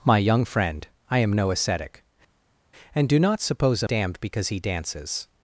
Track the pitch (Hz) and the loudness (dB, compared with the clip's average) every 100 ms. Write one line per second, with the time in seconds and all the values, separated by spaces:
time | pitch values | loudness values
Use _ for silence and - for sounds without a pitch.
0 | 120 107 104 117 117 113 90 78 - _ | 4 4 4 2 2 -2 -2 -4 -14 _
1 | _ 127 110 104 95 92 - 85 80 - | _ 0 2 2 0 0 -2 -4 -6 -16
2 | _ _ _ _ _ _ _ - - 156 | _ _ _ _ _ _ _ -20 -6 -2
3 | 139 147 190 214 - 143 135 117 113 113 | 2 4 4 0 -4 0 0 0 0 0
4 | 95 90 101 110 98 101 104 87 80 76 | -2 -4 -6 -4 -4 -4 -4 -4 -6 -10
5 | 73 - - _ | -8 -10 -10 _